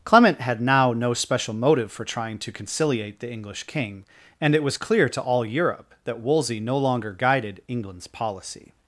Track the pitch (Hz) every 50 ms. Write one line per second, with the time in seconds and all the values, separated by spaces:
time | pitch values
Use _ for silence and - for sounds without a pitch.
0 | _ - 214 233 240 208 147 - 120 123 120 107 120 131 135 135 131 127 117 117
1 | 120 123 120 - - - 131 120 - - 110 110 120 143 156 131 110 98 - -
2 | 110 - - 123 113 113 110 104 - - - - 107 - - - 160 151 131 110
3 | 104 104 101 _ - 120 120 110 104 104 98 - - - - 156 123 104 98 98
4 | 98 _ _ - - - _ _ 156 151 147 156 147 139 - - - - 220 226
5 | 156 120 - 131 - 127 123 123 117 107 117 151 175 135 98 - - _ _ _
6 | _ 123 117 117 110 127 151 160 135 117 120 107 107 117 131 143 135 131 127 120
7 | 107 107 95 87 127 127 135 135 113 104 98 - _ - 123 120 104 98 92 92
8 | - - - - 113 110 98 92 - - - - - - _ _ _